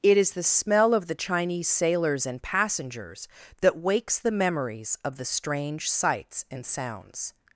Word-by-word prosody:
It 200 0 +8
is 200 -2 +5
the 175 - -7
smell 215 +5 +5
of 210 -5 0
the 160 -2 -5
Chinese 175 -2 -2
sailors 165 -6 +2
and 125 -1 -7
passengers 160 - -2 0.3
that - - +5
wakes 195 +7 +1
the 230 - -1
memories 140 - -2
of 140 -2 -5
the 130 - -9
strange 145 +3 -2
sights - - -1
and 130 -2 -12
sounds. 120 - -7
165 Hz, 160 wpm, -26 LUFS, 130-195 Hz, 0.3 s, It